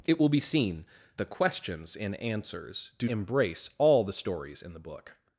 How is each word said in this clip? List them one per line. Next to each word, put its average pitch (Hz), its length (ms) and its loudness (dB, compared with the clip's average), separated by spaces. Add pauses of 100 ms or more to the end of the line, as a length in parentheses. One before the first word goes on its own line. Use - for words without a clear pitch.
It 160 140 4
will 151 100 6
be 147 100 4
seen 95 460 0 (320)
the 104 80 -2
questions - 720 -4
and 101 200 -4
answers 107 840 -8
do 120 100 0
embrace 110 680 0
all 147 260 8
the 98 100 -2
stories 73 480 -6
in 87 120 -14
the 82 60 -16
book. 78 380 -16 (220)